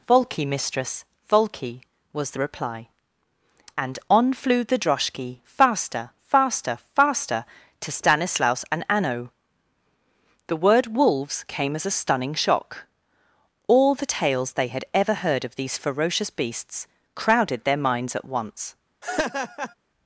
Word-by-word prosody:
"Volki, 245 - +4
mistress, 135 -2 -3 0.2
volki!" 140 - +1 0.3
was 145 -2 -5
the - - -9
reply, 115 -4 -5 0.9
and 130 -1 -4
on 235 +6 +7
flew 245 -1 +1
the 255 +3 +1
droshky 130 - -1
faster, 170 - +2
faster, 260 - +2 0.2
faster! 275 - +3 0.4
To - - -6
Stanislaus 150 -6 +2
and 155 +2 -2
Anno 125 -13 0 1.2
the 165 - -2
word 215 +9 +5
"wolves" 220 - +1
came 140 0 -3
as 155 - -4
a 195 - 0
stunning 135 +2 -1
shock. - - 0 0.8
All 270 +3 +7
the 280 +1 -6
tales 130 - 0
they 130 - 0
had 130 +2 -7
ever 200 +3 +3
heard 150 -10 -1
of 125 - -10
these 130 -1 -4
ferocious 160 +8 -1
beasts 115 -1 -6 0.3
crowded 220 - +2
their 140 0 +3
minds 125 -3 -1
at - - -5
once. 125 -5 -6
145 Hz, 125 wpm, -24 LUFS, -, 1.2 s, on